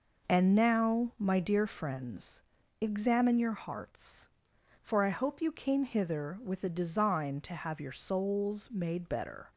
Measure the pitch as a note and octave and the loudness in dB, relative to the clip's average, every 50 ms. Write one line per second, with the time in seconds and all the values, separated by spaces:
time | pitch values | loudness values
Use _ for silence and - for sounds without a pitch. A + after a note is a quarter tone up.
0 | _ _ _ _ _ - F#3+ F3+ F#3 F#3 G3 G#3+ A3+ A#3 A3+ A3+ A3+ A3+ A3+ A#3 | _ _ _ _ _ 2 4 6 6 6 6 6 6 6 4 4 2 2 2 2
1 | A#3+ A#3 - - G3+ F#3+ F#3+ F#3+ E3+ G3 G#3 G#3 G#3+ G#3 - - F3 D3 C3 C3 | 0 -2 -4 -2 0 2 2 2 2 2 2 2 2 0 -4 -6 -4 -4 -4 -4
2 | C3 B2 G#2 - - - - - _ _ _ _ _ _ _ _ A3 G#3+ G#3 G3+ | -6 -8 -8 -10 -12 -14 -16 -18 _ _ _ _ _ _ _ _ -4 -2 -2 0
3 | G#3 A#3+ A#3 A#3+ B3 B3 A#3+ A#3 A#3 A#3 G#3+ - - - - G#3 - _ - - | 2 2 4 4 4 4 4 4 2 0 -2 -6 -8 -8 -8 -8 -10 _ -14 -16
4 | - - - - - _ _ _ _ _ _ _ _ _ - _ _ - A3+ G#3 | -14 -14 -14 -16 -18 _ _ _ _ _ _ _ _ _ -20 _ _ 2 2 4
5 | G3 G3 F#3 - C4 C#4+ C#4+ - E4 D#4+ D#4+ - - C4+ C4+ C#4 C#4 B3 - A3 | 4 4 2 0 -2 -2 0 0 -2 -2 -2 -2 0 0 2 2 0 0 0 0
6 | F#3+ E3 D#3+ D3+ D3 D3 F3 G#3 C4 F#3+ F#3+ - - F3+ E3 F3 F3 E3 D#3+ G#3+ | 0 2 0 -2 -2 -4 -6 -8 -4 -6 -4 -2 -2 -2 0 -2 -2 0 0 2
7 | G#3+ G#3+ F#3 D#3 D3+ C#3+ C#3 D3 - - F3+ D#3 - D#3+ D#3 - D3 C3+ - - | 2 2 2 0 0 -2 -4 -6 -6 -8 -10 -6 -6 -6 -6 -6 -8 -10 -10 -10
8 | - - F#3+ F#3 G3 G3 G3+ G3+ G3+ G3+ G#3 G#3 - - B3 F#3+ E3+ E3+ E3+ F3 | -6 -2 -2 0 0 0 0 0 0 -2 -4 -6 -10 -8 -4 -4 -2 -2 -2 -4
9 | F3 - C3 A#2 - - G#1+ G1+ - - _ | -4 -4 -4 -4 -4 -6 -10 -14 -14 -16 _